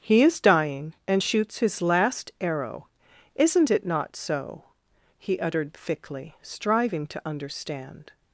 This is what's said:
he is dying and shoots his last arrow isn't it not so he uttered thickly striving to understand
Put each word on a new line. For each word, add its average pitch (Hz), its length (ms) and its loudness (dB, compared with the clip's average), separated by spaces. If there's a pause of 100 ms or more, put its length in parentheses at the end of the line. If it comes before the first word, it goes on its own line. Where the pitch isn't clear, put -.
he 220 200 6
is 320 160 4
dying 156 560 2 (120)
and 190 160 2
shoots - 360 -2
his - 240 -2
last 180 580 0
arrow 151 480 -4 (480)
isn't 330 340 4
it 196 160 2
not 160 300 -2
so - 480 -6 (540)
he - 220 -4
uttered 160 340 -4
thickly 147 680 -8
striving 208 680 -2
to - 180 -10
understand 147 880 -10 (220)